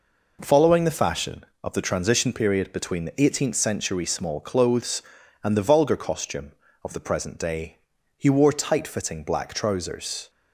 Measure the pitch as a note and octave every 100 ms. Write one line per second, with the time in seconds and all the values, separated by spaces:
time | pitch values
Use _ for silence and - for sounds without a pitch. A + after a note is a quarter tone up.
0 | _ _ _ _ - C#3+ E3 E3+ E3 C#3+
1 | F#2 E2+ - E2 - _ - - - G2
2 | F2+ A#2+ B2+ - G#2+ G2 F2+ F2+ - F2+
3 | E2 - C#3 - C3+ - A2+ G#2 - F#2
4 | E2+ - F2 D2 - C3 B2 A#2+ - -
5 | - - _ _ G#2+ G#2+ G2+ D#3 D3+ G2
6 | - D#2+ - - C#2+ _ _ _ - -
7 | - D#2+ D#2 - E2+ D#2+ D#2+ _ _ _
8 | _ _ C#3+ C#3 D3 C#3+ - D#3+ - G#2+
9 | - D#2+ D2 D#2 C2 - G#2+ F#2+ E2+ -
10 | - - - _ _